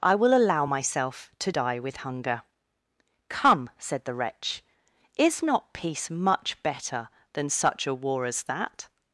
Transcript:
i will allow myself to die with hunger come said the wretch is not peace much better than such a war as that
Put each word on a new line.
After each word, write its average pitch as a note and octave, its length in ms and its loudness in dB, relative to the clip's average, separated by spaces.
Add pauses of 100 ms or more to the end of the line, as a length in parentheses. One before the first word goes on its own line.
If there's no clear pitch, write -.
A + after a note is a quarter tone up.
i F#3 120 6
will A#3+ 200 6
allow F#3 300 4
myself C3+ 760 -2
to F#3+ 120 -2
die B2 320 0
with C3 180 -6
hunger B2+ 460 -4 (840)
come D#3+ 400 4 (100)
said - 260 -6
the B2+ 80 -4
wretch - 500 -4 (540)
is D#4+ 240 2
not D4+ 320 -2
peace - 360 -6
much F3+ 540 0
better C3+ 460 -6 (240)
than D3 160 -2
such - 380 0
a C3+ 60 0
war C3 320 -2
as B2 180 -4
that - 460 -6 (240)